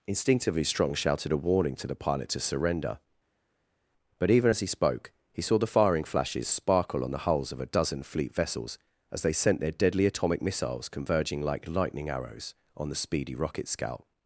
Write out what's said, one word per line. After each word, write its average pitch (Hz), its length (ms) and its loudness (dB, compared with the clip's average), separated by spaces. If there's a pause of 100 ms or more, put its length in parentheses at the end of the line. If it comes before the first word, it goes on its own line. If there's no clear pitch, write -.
Instinctively 101 560 2
Strong 73 320 2
shouted 73 360 0
a 78 60 4
warning 82 380 2
to 64 120 -10
the 67 80 -4
pilot 71 340 -2
to - 100 -4
surrender, 71 600 -2 (1200)
but 90 120 2
even 120 200 6
as 113 120 4
he 98 80 -4
spoke, - 440 0 (220)
he 101 80 -6
saw 110 160 2
the 107 100 2
firing 98 380 4
flashes - 440 -2
sparkle 85 580 0
on 65 60 -4
the 67 140 -6
hulls 71 280 0
of 64 80 -10
a 64 60 -6
dozen 78 360 0
fleet 71 300 -4
vessels 60 440 -2 (340)
as - 100 -6
they 80 120 2
sent - 280 2
their 78 100 0
deadly 92 340 2
atomic 90 360 0
missiles 62 480 -4
converging 73 520 -2
like 73 260 -4
lightning 78 420 -2
arrows 60 440 -8 (220)
on 73 140 -6
the 71 60 -6
speedy 69 400 -4
rocket 76 340 -4
scout. - 380 -8 (180)